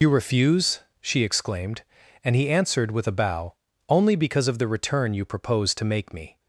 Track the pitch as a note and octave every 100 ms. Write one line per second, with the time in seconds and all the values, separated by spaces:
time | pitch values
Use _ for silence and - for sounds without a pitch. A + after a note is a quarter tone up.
0 | D3+ C#3 - B2 C3+ F3 - - _ _
1 | - C#3 G#2+ - - F#2 F#2+ - _ _
2 | - _ C3 B2 C#3 D#3+ F#3 - A2+ A2
3 | A2 F#2+ G#2 E2+ E2+ _ _ _ - E3
4 | G#3+ G3 D3+ D3 B2+ A#2 A#2+ A2 - C#3+
5 | A#2+ G2+ G2 G2+ - A2+ G2+ - G#2+ G#2+
6 | - E2+ D#2+ _